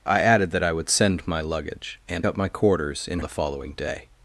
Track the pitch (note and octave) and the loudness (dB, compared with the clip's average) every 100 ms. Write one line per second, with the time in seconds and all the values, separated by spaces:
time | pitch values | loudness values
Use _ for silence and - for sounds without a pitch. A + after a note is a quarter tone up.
0 | - G2 G2+ A2+ F#2 F2 E2+ E2 D#2+ - | 0 2 6 4 4 2 0 0 0 2
1 | G#2 F2 - E2 D#2 D#2+ D2+ - - - | 4 2 0 -2 -2 -4 -6 -10 -12 -16
2 | - E2+ G#2 G2 F#2+ - G#2 F2 D2 C#2+ | -8 -2 -2 0 -4 2 4 4 0 -6
3 | - E2+ D2+ - D2+ C#2 C#2+ C#2+ C#2+ C#2 | -6 -4 -4 -2 -2 -4 -8 -6 -6 -6
4 | - - | -12 -20